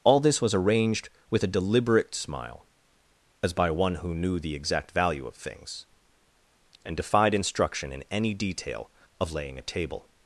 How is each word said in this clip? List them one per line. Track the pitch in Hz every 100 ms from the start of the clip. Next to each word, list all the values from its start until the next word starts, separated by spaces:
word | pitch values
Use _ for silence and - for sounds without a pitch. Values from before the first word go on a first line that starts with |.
All | - 139
this | 151 139
was | 113
arranged | 98 92 113 110 107 - _ _
with | 110
a | 95
deliberate | 95 95 120 120 113 -
smile, | - - 69 58 62 _ _ _ _ _ _ _ _
as | 92
by | 82 87
one | 80 92
who | 85 87
knew | 82 90 90
the | 80
exact | 73 73 80 -
value | 90 90 73 62
of |
things, | - 67 - - - - _ _ _ _ _ _ _ _ _
and | 98 82
defied | - 104 107
instruction | 101 98 - 85 - 69
in | 67 -
any | 104 110
detail | 101 101 87 - 55 57 _ _ _
of | 87
laying | 78 71 65
a |
table. | - 92 78 - _ _